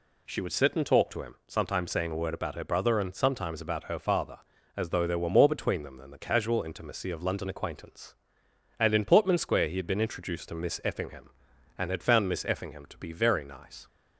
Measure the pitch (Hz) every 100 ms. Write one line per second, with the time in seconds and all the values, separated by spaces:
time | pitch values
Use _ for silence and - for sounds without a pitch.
0 | _ _ - - 90 - 139 170 147 123
1 | - 82 65 - _ 110 95 95 87 87
2 | 85 78 82 82 78 82 82 90 107 110
3 | 95 - 135 131 85 80 80 80 - 82
4 | - 92 71 62 _ _ _ - 87 90
5 | 85 87 85 104 143 147 - 90 71 65
6 | 69 71 - 117 107 117 85 - 78 -
7 | 95 82 90 98 92 - 90 80 - -
8 | - _ _ _ _ _ _ _ 113 107
9 | 104 185 190 175 - 101 80 92 87 98
10 | 110 - - 85 - 82 85 - 104 -
11 | 78 71 - _ _ - _ - 87 92
12 | - 117 98 87 - - 85 71 73 -
13 | - 82 117 90 71 69 71 - - _
14 | _